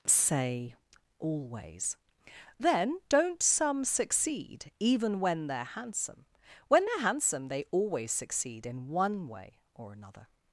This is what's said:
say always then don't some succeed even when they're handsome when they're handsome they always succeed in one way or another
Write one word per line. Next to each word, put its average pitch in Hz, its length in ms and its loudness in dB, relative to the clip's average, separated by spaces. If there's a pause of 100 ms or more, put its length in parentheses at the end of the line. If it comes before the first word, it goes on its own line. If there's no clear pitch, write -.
say 123 640 2 (460)
always 117 760 -4 (640)
then 277 420 2 (100)
don't 339 340 4
some 285 420 2
succeed - 920 -2
even 220 400 2
when 165 300 0
they're 127 260 -6
handsome - 520 -10 (420)
when 349 160 6
they're 427 160 -2
handsome 190 480 0
they 135 240 -4
always 170 400 0
succeed 117 520 -6
in 127 260 -8
one 190 360 0
way 101 320 -14 (160)
or 104 180 -12
another 98 360 -18 (240)